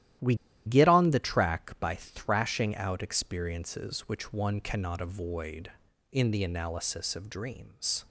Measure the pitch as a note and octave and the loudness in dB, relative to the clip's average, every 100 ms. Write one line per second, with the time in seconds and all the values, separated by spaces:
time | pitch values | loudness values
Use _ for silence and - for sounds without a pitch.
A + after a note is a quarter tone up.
0 | _ _ B2 A#2+ _ _ G#2+ B2+ D#3 F3 | _ _ 0 0 _ _ 4 8 10 8
1 | F3 C3 - - F2+ E2 - - E2+ E2+ | 8 4 2 2 2 0 -6 -6 -4 -4
2 | - - - G#2 A2+ - A2 G#2 G2 F#2 | -10 -10 0 0 0 0 -2 -2 -4 -4
3 | - - - F2 F2 E2+ E2 - - - | -4 -4 -4 -4 -4 -4 -8 -8 -8 -10
4 | - G#2+ - G#2+ G2+ G#2 - G#2+ F#2 F2 | -6 -8 -6 -2 -2 -2 -2 -4 -2 -4
5 | F2+ G2 F2 E2+ D#2+ D#2+ F#2+ - _ _ | -6 -6 -4 -4 -6 -10 -14 -18 _ _
6 | _ C3 A#2+ G#2 F#2 E2+ E2+ E2 - - | _ 0 2 2 0 -2 -4 -4 -6 -6
7 | - E2+ G#2 - C3 C#2 G#1 - - - | -6 -8 -8 -8 -8 -10 -18 -8 -6 -6
8 | - | -6